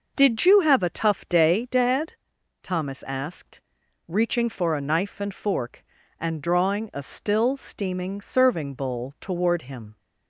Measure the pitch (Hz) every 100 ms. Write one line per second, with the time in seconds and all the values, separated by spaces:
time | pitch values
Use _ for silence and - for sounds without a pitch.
0 | _ - 277 220 349 415 311 262 180 -
1 | 214 202 - 175 160 196 247 254 247 262
2 | 320 _ _ _ _ _ - 175 143 135
3 | - 135 143 - - - _ _ _ _
4 | - 180 226 240 233 - 170 147 139 160
5 | 196 - 202 - 214 160 117 - _ _
6 | _ _ 165 160 165 180 185 202 220 -
7 | - - - 214 240 277 - - 190 180
8 | 185 202 - 254 262 180 143 131 131 123
9 | 127 - - 175 175 175 123 127 107 110
10 | _ _